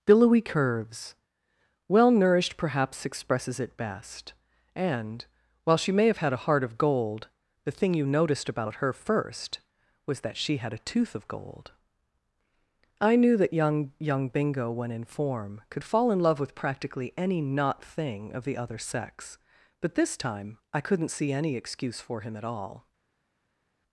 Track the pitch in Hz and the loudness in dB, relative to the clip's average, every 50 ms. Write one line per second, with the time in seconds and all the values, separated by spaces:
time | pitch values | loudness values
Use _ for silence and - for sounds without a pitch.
0 | _ - 208 226 240 233 233 233 226 - - 156 139 127 117 113 110 113 113 - | _ 8 8 8 10 8 6 4 4 2 0 0 2 2 0 -2 -4 -8 -12 -16
1 | - - - _ _ _ _ _ _ _ _ _ _ _ _ _ _ - 180 220 | -16 -16 -18 _ _ _ _ _ _ _ _ _ _ _ _ _ _ 2 6 6
2 | 240 247 247 214 185 185 180 180 175 - - - - 156 127 139 135 - - - | 8 8 8 6 6 6 6 4 4 0 -4 -4 -4 -2 0 0 0 -2 -2 -8
3 | - 135 - - - - 127 127 - 131 123 - 123 - _ - 117 107 98 101 | -8 -8 -8 -8 -2 -2 -2 0 0 -4 -4 -4 -6 -8 _ -8 -8 -6 -6 -10
4 | - - - - - - - _ _ _ _ _ _ _ _ - 185 180 139 117 | -12 -16 -18 -18 -18 -18 -20 _ _ _ _ _ _ _ _ -4 -2 -2 -2 -2
5 | 110 107 113 123 - _ _ _ _ _ _ _ _ 160 165 156 - - 185 202 | -4 -8 -10 -12 -14 _ _ _ _ _ _ _ _ 2 2 4 2 0 2 4
6 | 214 233 208 - 165 143 131 - - - 151 143 131 120 113 - 160 147 139 127 | 4 4 2 2 0 -2 -2 0 0 2 2 2 2 -2 0 0 2 2 2 2
7 | 113 107 107 110 - _ _ _ _ _ _ _ _ 151 - - 208 190 175 160 | -2 -4 -6 -8 -12 _ _ _ _ _ _ _ _ -8 -2 0 0 2 2 2
8 | 143 139 139 151 170 151 143 - - - 123 120 113 107 - - 143 135 123 - | 0 2 2 2 2 2 0 -2 -4 -6 -6 -4 -6 -6 -4 -2 -2 -2 -2 -4
9 | - - 214 196 - - 117 - - - - - _ _ _ _ _ _ _ _ | -2 0 0 0 -2 -4 -10 -12 -10 -10 -12 -14 _ _ _ _ _ _ _ _
10 | _ - 139 - - 110 101 - - - 151 120 117 113 113 107 _ - - 233 | _ -8 -8 -6 -6 -8 -6 -6 -4 -2 -2 -4 -4 -8 -10 -10 _ -4 -2 -2
11 | 240 - - 104 - - 110 104 98 98 - - - - _ _ _ _ _ _ | -2 0 -4 -10 -10 -8 -12 -12 -12 -14 -16 -18 -20 -20 _ _ _ _ _ _
12 | _ _ _ _ _ _ _ _ _ _ _ _ _ _ _ _ _ _ _ _ | _ _ _ _ _ _ _ _ _ _ _ _ _ _ _ _ _ _ _ _
13 | 208 214 240 247 240 240 240 208 180 - - 160 156 151 151 151 147 135 _ _ | 4 4 6 6 6 6 6 4 4 2 2 2 2 2 2 0 -2 -4 _ _
14 | 160 151 139 135 135 127 - 147 143 147 139 135 120 117 117 120 120 120 117 113 | -2 0 0 0 0 0 0 0 0 0 0 -2 -4 -4 -4 -4 -4 -6 -6 -8
15 | 117 - - - 147 139 131 113 104 101 104 113 - _ - 147 - - - 220 | -10 -8 -4 -4 -2 -2 -2 -4 -6 -8 -12 -16 -16 _ -10 -10 -6 0 2 2
16 | 247 247 208 185 170 165 160 139 143 - - - - 143 131 - - 139 - 135 | 4 4 2 4 4 4 4 2 -2 -6 -6 -6 -4 -4 -4 -4 -8 -8 -6 -8
17 | 127 120 _ - 180 196 190 170 147 135 135 143 143 139 - - - - - - | -8 -6 _ -4 -2 -2 0 -2 -2 -2 0 2 2 0 0 -2 -10 -10 -6 -6
18 | 156 139 107 98 107 107 - 127 - 139 123 120 120 117 113 110 - - - 123 | -4 -4 -6 -8 -10 -10 -10 -8 -6 -6 -6 -6 -6 -8 -8 -10 -10 -6 -6 -6
19 | 104 - _ - - - - _ _ _ _ _ _ _ _ _ - 175 _ - | -6 -8 _ -18 -18 -18 -20 _ _ _ _ _ _ _ _ _ -6 -2 _ 0
20 | 330 - - - - 127 107 101 101 104 117 _ _ _ - 151 - - 202 170 | 0 0 -2 -6 -6 -6 -6 -6 -8 -12 -14 _ _ _ -6 -6 0 0 0 0
21 | 160 139 - - 156 143 135 139 160 160 131 113 - - - - - 123 110 - | 0 -4 -4 -4 -4 -2 -2 -2 -2 -2 -4 -6 -8 -10 -10 -6 -6 -6 -6 -8
22 | - - 120 110 104 117 110 107 107 117 120 107 98 98 - 113 _ _ _ _ | -10 -8 -8 -8 -8 -10 -10 -8 -8 -8 -6 -8 -10 -10 -12 -16 _ _ _ _
23 | _ _ _ _ _ _ _ _ _ _ _ _ _ _ _ _ _ _ | _ _ _ _ _ _ _ _ _ _ _ _ _ _ _ _ _ _